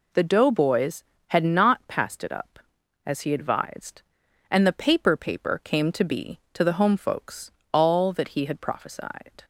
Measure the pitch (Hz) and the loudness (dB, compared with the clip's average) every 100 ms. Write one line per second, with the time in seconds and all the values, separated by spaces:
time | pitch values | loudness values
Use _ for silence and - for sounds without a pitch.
0 | _ - 170 196 277 214 143 120 139 - | _ -2 2 4 4 4 2 2 0 -6
1 | _ _ _ 170 165 170 220 - - - | _ _ _ 2 2 4 4 2 -4 -4
2 | 107 - - - - - _ _ _ _ | -4 -6 -10 -8 -12 -18 _ _ _ _
3 | - 139 147 143 147 110 - - - - | -8 -6 -4 -4 -2 -2 -2 -8 -18 -20
4 | _ _ _ _ _ 196 190 - - 330 | _ _ _ _ _ 4 4 2 0 2
5 | 196 156 - 87 - - - 156 156 - | 2 0 -4 -6 -6 -8 -4 -2 -2 -2
6 | 175 123 - - _ - 170 170 208 202 | -2 -2 -8 -16 _ -2 -2 2 2 2
7 | - - - - - _ _ 151 165 175 | -2 -6 -8 -18 -18 _ _ 2 4 2
8 | 185 175 156 - 139 143 - - - - | 0 -2 -6 -4 -6 -6 -8 -8 -12 -14
9 | - - - - | -14 -14 -18 -20